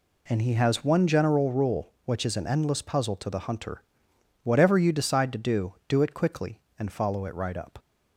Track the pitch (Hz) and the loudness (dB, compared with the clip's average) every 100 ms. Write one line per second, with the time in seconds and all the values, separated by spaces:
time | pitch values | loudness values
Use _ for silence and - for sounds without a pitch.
0 | _ _ - 113 120 113 120 113 139 170 | _ _ -4 -2 0 2 2 2 2 2
1 | 180 151 156 147 139 123 135 98 - _ | 4 4 4 2 2 0 0 -2 -6 _
2 | - 120 120 107 80 143 151 143 - 147 | -4 -2 -2 -4 -2 -2 0 -4 -2 -2
3 | 120 98 - 95 - 113 - - _ _ | -2 -4 -6 -6 -6 -8 -8 -12 _ _
4 | _ _ _ _ 123 117 185 196 170 151 | _ _ _ _ 0 4 6 6 2 0
5 | - 135 131 117 123 110 92 - _ 139 | 0 0 0 -2 -2 0 -2 -10 _ 0
6 | 147 - 160 - 92 110 _ _ 104 - | 0 0 -4 -2 -10 -10 _ _ -8 -2
7 | 107 101 95 85 92 90 73 - _ _ | -2 -2 -6 -6 -6 -6 -10 -18 _ _
8 | _ | _